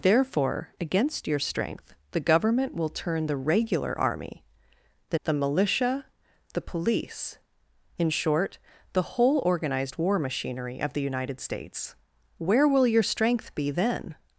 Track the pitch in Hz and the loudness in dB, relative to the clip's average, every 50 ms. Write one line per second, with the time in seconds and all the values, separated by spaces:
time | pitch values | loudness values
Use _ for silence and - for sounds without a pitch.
0 | - 180 208 254 269 262 - 160 135 127 - - - - _ _ 175 147 - 185 | 4 6 4 4 2 2 0 0 0 0 -2 -4 -6 -10 _ _ -4 0 2 2
1 | 240 302 - - - - 151 143 - - - - - - - - _ - - _ | 2 2 -2 -4 -4 -2 -2 -2 -2 -4 -4 -4 -4 -4 -6 -12 _ -20 -20 _
2 | _ _ - 170 143 - 160 165 190 220 233 254 269 247 - 175 165 156 - - | _ _ -4 -2 2 2 2 4 4 2 2 2 0 -2 -2 -4 -4 -4 -4 -6
3 | - 175 165 160 160 147 147 135 131 147 165 220 233 220 190 143 139 127 - - | -4 -2 -2 -2 0 -2 -2 -2 0 2 2 2 2 0 -2 -2 -2 -4 -2 0
4 | - 123 - 78 - - - - _ _ _ _ _ _ - _ _ _ _ _ | 0 0 0 -2 -8 -10 -12 -14 _ _ _ _ _ _ -20 _ _ _ _ _
5 | _ _ - 156 _ 175 151 143 143 143 143 170 208 196 - - 254 247 262 277 | _ _ -4 -2 _ 0 0 0 0 2 2 2 2 2 0 0 0 0 -2 -4
6 | - _ _ _ _ _ _ _ _ _ - 170 - - - 170 170 220 233 156 | -6 _ _ _ _ _ _ _ _ _ -6 -6 -6 -4 -6 -2 0 0 0 0
7 | - - - - - - - _ _ _ _ _ _ _ _ _ _ _ _ - | -2 -6 -12 -12 -12 -14 -14 _ _ _ _ _ _ _ _ _ _ _ _ 0
8 | 170 160 156 - - 160 151 160 196 - - - _ - - - _ _ - 185 | 0 0 0 0 0 2 2 2 0 -2 -6 -16 _ -20 -20 -20 _ _ -2 -2
9 | 180 - - - 240 262 294 302 - 180 180 160 165 143 135 131 135 131 - - | -2 -2 2 4 4 4 4 4 2 2 0 2 0 -2 0 0 -2 -4 -2 -2
10 | 160 185 202 185 147 131 - - - 131 123 127 123 123 127 - - 147 - 151 | 0 0 2 0 0 -2 -4 -4 -6 -6 -6 -6 -6 -8 -6 -4 -6 -2 -2 -2
11 | 139 139 131 131 131 127 131 - - - - - 71 90 - - - - - _ | -2 -2 -2 -2 -4 -4 -6 -8 -6 -6 -6 -6 -6 -10 -12 -12 -12 -12 -14 _
12 | _ _ _ _ _ _ _ _ 165 165 208 262 294 294 269 269 262 240 220 226 | _ _ _ _ _ _ _ _ 0 2 4 4 4 4 6 4 4 6 4 2
13 | 214 - - - 220 233 247 226 - - - - 143 143 139 170 190 247 196 - | 2 2 0 0 2 2 2 0 -2 -6 -6 -2 -2 0 0 0 0 0 0 -2
14 | - - 151 _ _ _ _ | -6 -8 -12 _ _ _ _